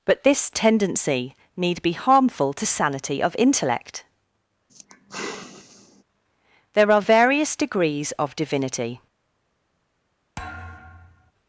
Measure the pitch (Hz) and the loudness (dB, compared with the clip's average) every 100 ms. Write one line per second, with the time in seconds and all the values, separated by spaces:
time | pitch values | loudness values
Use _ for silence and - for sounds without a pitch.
0 | - 185 269 285 - - 220 220 196 160 | 0 2 2 2 -4 0 2 2 0 -2
1 | - 131 123 _ _ - 175 170 170 170 | -2 -4 -4 _ _ -4 -4 -2 -4 -2
2 | - 269 254 - 139 143 220 - 156 139 | 4 4 4 0 -4 -2 -6 -2 -2 -4
3 | - 139 175 - 247 277 139 117 - - | -6 -2 -2 2 2 2 -2 -4 -6 -18
4 | _ _ _ _ _ _ _ _ _ - | _ _ _ _ _ _ _ _ _ -20
5 | _ - - - - - - - - _ | _ -12 -10 -12 -16 -20 -20 -20 -20 _
6 | _ _ _ _ _ _ _ - 208 208 | _ _ _ _ _ _ _ 2 4 4
7 | 196 220 247 285 311 - 294 202 165 147 | 6 4 6 2 -2 -2 -2 0 0 0
8 | 147 - 143 - 151 143 131 - 117 113 | -6 -4 -6 -4 -4 -2 -2 -4 -6 -8
9 | _ _ _ _ _ _ _ _ _ _ | _ _ _ _ _ _ _ _ _ _
10 | _ _ _ - - - - - - - | _ _ _ -14 -14 -14 -16 -18 -20 -20
11 | - _ _ _ | -20 _ _ _